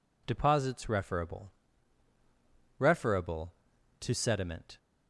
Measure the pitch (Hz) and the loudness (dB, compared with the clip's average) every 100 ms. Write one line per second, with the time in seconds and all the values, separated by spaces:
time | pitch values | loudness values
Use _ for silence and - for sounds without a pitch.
0 | _ _ - 120 147 151 131 123 - 104 | _ _ -8 0 4 4 2 -6 -2 -2
1 | - 90 85 95 98 _ _ _ _ _ | 0 -4 -4 -10 -14 _ _ _ _ _
2 | _ _ _ _ _ _ _ _ 135 170 | _ _ _ _ _ _ _ _ 4 4
3 | 123 98 87 80 82 _ _ _ _ _ | 2 0 0 -6 -6 _ _ _ _ _
4 | - 123 - 104 90 82 - - _ _ | -4 -2 0 0 -2 -6 -12 -20 _ _